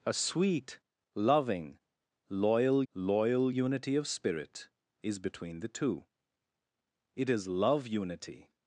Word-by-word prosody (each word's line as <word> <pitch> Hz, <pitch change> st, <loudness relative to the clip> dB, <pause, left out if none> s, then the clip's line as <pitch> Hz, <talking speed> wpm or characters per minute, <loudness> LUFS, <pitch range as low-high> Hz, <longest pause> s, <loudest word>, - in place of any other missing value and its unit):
A -, -, 0 dB
sweet, 170 Hz, -, +1 dB, 0.3 s
loving, 105 Hz, -, +2 dB, 0.5 s
loyal 115 Hz, +7 st, +4 dB
loyal 110 Hz, +7 st, +2 dB
unity 135 Hz, +2 st, 0 dB
of 150 Hz, 0 st, +1 dB
spirit -, -, -4 dB, 0.3 s
is 105 Hz, 0 st, -3 dB
between 85 Hz, -3 st, -8 dB
the -, -, -6 dB
two. -, -, -3 dB, 1.1 s
It 130 Hz, 0 st, -1 dB
is 105 Hz, -6 st, 0 dB
love 120 Hz, +9 st, +2 dB
unity. 100 Hz, -6 st, -6 dB
115 Hz, 110 wpm, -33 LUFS, 95-135 Hz, 1.1 s, loyal